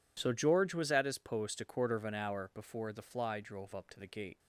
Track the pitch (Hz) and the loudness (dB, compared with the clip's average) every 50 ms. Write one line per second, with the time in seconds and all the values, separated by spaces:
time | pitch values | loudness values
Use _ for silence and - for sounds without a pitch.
0 | _ _ _ - - 131 120 - - 151 170 185 196 180 175 170 160 143 151 135 | _ _ _ 0 0 0 2 4 6 6 8 6 6 4 2 0 0 4 4 4
1 | 135 139 131 - _ - 120 110 107 104 - - 110 - - 127 123 117 117 107 | 4 2 -2 -4 _ -2 -2 0 0 -2 -4 -6 -8 -4 0 0 2 2 2 0
2 | 107 110 107 104 104 104 101 98 95 95 _ 107 104 - - 117 110 110 104 107 | 0 -2 -2 -2 -2 -2 -2 -2 -6 -6 _ -14 -12 -8 -6 -6 -4 -4 -6 -10
3 | 101 - - 123 120 113 107 107 104 - 107 98 98 98 - 98 - - - - | -12 -8 -4 -2 0 0 -2 -4 -6 -8 -10 -10 -8 -8 -8 -10 -10 -10 -14 -14
4 | 98 98 - 110 104 92 - _ _ | -14 -10 -8 -6 -6 -6 -8 _ _